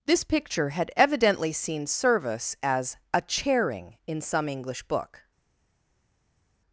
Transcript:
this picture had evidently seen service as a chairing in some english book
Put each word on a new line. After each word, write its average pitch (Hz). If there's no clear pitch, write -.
this 330
picture -
had 160
evidently 226
seen 156
service 147
as 131
a 175
chairing 151
in 156
some 151
english 131
book -